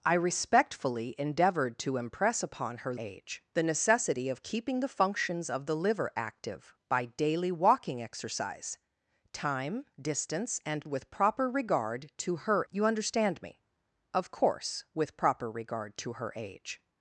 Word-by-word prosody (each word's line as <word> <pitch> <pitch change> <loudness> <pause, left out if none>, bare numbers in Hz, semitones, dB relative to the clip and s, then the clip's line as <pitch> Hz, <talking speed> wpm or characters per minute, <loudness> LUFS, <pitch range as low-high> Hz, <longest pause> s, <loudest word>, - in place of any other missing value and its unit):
I 165 - +6
respectfully 170 - +3
endeavored 150 -4 +3
to 135 -2 -1
impress 195 - +1
upon 120 -9 -5
her 130 +1 -4
age 105 -4 -9
the 165 -1 +2
necessity 160 - +4
of 130 -2 -4
keeping 235 +4 -2
the 270 0 -2
functions 180 -3 +1
of 135 - -3
the 160 - +1
liver 200 +8 +1
active - - -7
by 125 -1 +2
daily 155 +9 0
walking 170 - +4
exercise; 115 - -5 0.5
time, 145 - -3
distance, 155 - -1
and 150 0 -4
with 135 -3 -5
proper 220 +6 +3
regard 150 - -1
to 180 -1 -1
her 210 +3 +2
you 205 +2 +1
understand 220 -3 +2
me? - - -15 0.5
of - - 0
course, 410 0 +1
with 155 -3 -2
proper 120 -2 +2
regard 110 -2 -7
to 120 - -6
her - - -6
age." - - -9
160 Hz, 145 wpm, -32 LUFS, 130-205 Hz, 0.5 s, I